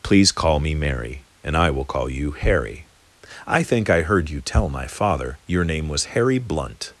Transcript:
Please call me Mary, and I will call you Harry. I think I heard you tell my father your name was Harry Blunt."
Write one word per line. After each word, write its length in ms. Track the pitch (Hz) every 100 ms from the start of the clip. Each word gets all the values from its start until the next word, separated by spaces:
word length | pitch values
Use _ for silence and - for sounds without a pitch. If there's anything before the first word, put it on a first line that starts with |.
Please 280 | - 101 98
call 280 | - 82 76
me 140 | 78
Mary, 540 | 78 73 64 58 64 - _
and 120 | -
I 140 | 78 85
will 160 | 67
call 240 | 67 69 64
you 220 | 65 73
Harry. 560 | - - 90 55 - - _ _ _ - -
I 180 | - 160
think 260 | - 120 104
I 120 | 85
heard 280 | 80 101 76
you 120 | 73
tell 260 | - 117 92
my 200 | 67 65
father 520 | - 104 76 64 69
your 180 | - 87
name 240 | 85 78 78
was 180 | 73 -
Harry 240 | - 117 131
Blunt." 500 | 117 78 64 55 - -